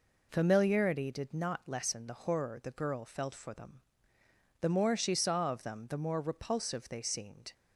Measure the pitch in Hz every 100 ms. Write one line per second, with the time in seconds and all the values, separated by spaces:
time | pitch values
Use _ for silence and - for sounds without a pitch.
0 | _ _ _ - 170 196 196 208 202 143
1 | 135 131 135 160 170 175 - 127 - 117
2 | 117 120 - 170 127 117 131 - 151 127
3 | 117 - 139 - - 107 113 131 _ _
4 | _ _ _ _ _ _ 165 180 220 233
5 | - 180 - 175 160 123 113 107 120 147
6 | 160 160 147 - - 226 - 120 - 117
7 | - - 104 98 117 - _